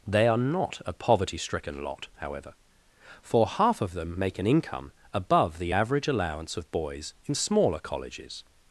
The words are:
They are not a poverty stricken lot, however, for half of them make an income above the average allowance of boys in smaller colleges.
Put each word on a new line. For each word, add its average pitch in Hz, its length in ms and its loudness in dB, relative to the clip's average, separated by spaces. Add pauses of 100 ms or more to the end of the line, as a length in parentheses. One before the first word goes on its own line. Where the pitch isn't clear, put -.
They 104 200 4
are 113 100 4
not 143 500 -2
a 90 60 -6
poverty 95 440 2
stricken 73 460 -6
lot, 69 320 -8
however, 71 400 -10 (680)
for 113 240 4
half 214 360 2
of 92 120 -2
them 85 260 -4
make 95 220 0
an 92 80 0
income 107 460 0 (200)
above 95 460 2
the 85 160 0
average 117 360 2
allowance 82 480 -2
of - 140 -8
boys 73 440 -6 (100)
in 147 100 -4
smaller 139 440 2
colleges. - 680 -10 (260)